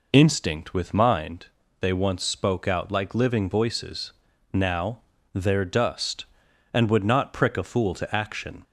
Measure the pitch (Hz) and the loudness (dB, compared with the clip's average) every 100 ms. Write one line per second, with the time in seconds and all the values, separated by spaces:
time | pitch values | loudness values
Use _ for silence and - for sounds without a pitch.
0 | _ 135 156 - 90 78 - 92 85 98 | _ 6 8 4 -4 -6 -4 -4 0 2
1 | 120 92 82 85 - _ _ _ 92 92 | 4 2 -4 -12 -18 _ _ _ -2 0
2 | 98 92 - - 104 90 - 87 92 101 | 0 0 -6 -2 -2 -2 -2 -2 -2 -4
3 | 98 110 123 113 95 104 113 - - - | -2 0 0 0 0 0 0 -4 -10 -12
4 | - _ _ _ _ 98 95 87 95 120 | -14 _ _ _ _ 0 0 0 -4 -6
5 | _ _ _ 101 98 98 90 117 110 - | _ _ _ -2 0 2 2 0 0 -2
6 | - - - _ _ _ _ - 113 110 | -8 -8 -16 _ _ _ _ 0 2 2
7 | 101 131 110 - 127 - - 123 104 82 | 2 0 -2 -2 0 0 -4 -2 -2 -4
8 | - 107 107 - - 98 - | -4 -4 -4 -10 -12 -16 -20